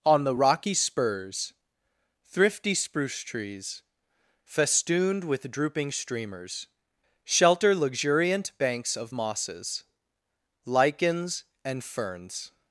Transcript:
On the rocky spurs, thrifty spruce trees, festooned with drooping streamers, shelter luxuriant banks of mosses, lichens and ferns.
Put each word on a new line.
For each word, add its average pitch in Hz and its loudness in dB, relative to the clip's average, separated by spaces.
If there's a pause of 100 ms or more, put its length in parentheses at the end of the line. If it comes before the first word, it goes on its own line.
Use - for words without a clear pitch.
On 151 6
the 135 2
rocky 139 4
spurs, 98 -2 (720)
thrifty 202 0
spruce - -4
trees, 101 -10 (640)
festooned 180 0
with 135 -4
drooping 147 -4
streamers, 101 -8 (580)
shelter 180 6
luxuriant 160 0
banks 123 -2
of 113 -8
mosses, 107 -6 (840)
lichens 170 2 (200)
and 131 -4
ferns. 92 -8 (200)